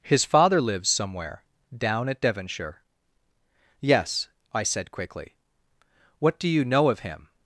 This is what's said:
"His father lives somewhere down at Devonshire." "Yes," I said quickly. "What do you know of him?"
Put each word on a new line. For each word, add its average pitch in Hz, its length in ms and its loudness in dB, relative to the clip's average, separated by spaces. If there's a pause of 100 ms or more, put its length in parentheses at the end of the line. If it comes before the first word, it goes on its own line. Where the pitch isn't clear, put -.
"His - 240 2
father 175 360 4
lives 98 280 -2
somewhere 92 540 -4 (320)
down 117 340 -2
at 131 120 -6
Devonshire." 92 600 -4 (960)
"Yes," 131 480 0 (260)
I 110 100 -4
said - 280 -4
quickly. - 440 -12 (840)
"What 156 200 0
do 180 80 -4
you 160 180 2
know 139 240 4
of 110 100 -2
him?" 76 300 -14 (160)